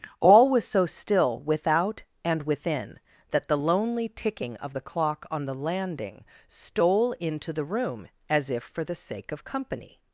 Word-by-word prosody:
All 215 +9 +10
was 250 -4 +3
so 190 -3 +3
still 175 - +2
without 155 +7 0 0.2
and 165 -2 0
within 150 -1 -3 0.3
that - - 0
the 150 - +2
lonely 210 +10 +1
ticking 210 - -5
of 140 +4 -10
the 135 - -5
clock 155 0 -2
on 150 -3 -4
the 135 - -5
landing 165 - -5 0.2
stole 210 +8 +2
into 160 -1 -5
the 155 -2 -3
room 230 - -4 0.2
as 150 -3 +1
if 120 -1 -2
for 165 - -6
the 175 0 -5
sake - - -6
of 150 0 -9
company. 270 -1 -8
165 Hz, 165 wpm, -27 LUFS, 150-200 Hz, 0.3 s, All